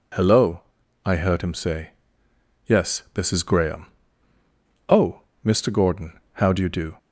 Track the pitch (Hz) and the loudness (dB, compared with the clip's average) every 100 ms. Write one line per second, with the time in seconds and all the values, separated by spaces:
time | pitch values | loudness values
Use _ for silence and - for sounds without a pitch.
0 | _ - 92 117 101 85 _ _ _ _ | _ -2 4 4 4 -2 _ _ _ _
1 | 101 87 92 85 90 82 90 80 80 _ | -4 -2 0 -2 -4 -6 -6 -6 -10 _
2 | _ _ _ _ _ _ - 107 - - | _ _ _ _ _ _ 0 0 0 -8
3 | _ - 92 90 - 87 80 78 - _ | _ -8 -4 -4 0 0 0 -6 -16 _
4 | _ _ _ _ _ _ _ _ - 208 | _ _ _ _ _ _ _ _ 2 2
5 | 107 - _ _ 110 110 - 104 92 90 | 2 -4 _ _ 0 0 0 0 0 0
6 | 80 - _ - 98 92 90 90 80 - | -10 -18 _ 0 2 2 0 -2 -8 -12
7 | _ | _